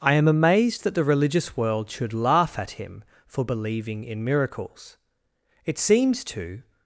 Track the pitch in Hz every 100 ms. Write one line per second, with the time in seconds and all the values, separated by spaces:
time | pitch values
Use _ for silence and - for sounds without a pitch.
0 | 143 147 151 156 160 196 240 - 202 175
1 | 143 143 147 165 - - 113 110 107 -
2 | 117 113 120 160 170 - 98 - 95 95
3 | - _ _ - 123 117 110 113 110 107
4 | 117 107 117 143 131 - 95 - - _
5 | _ _ _ _ _ _ - - - 226
6 | 262 247 - 110 85 101 - _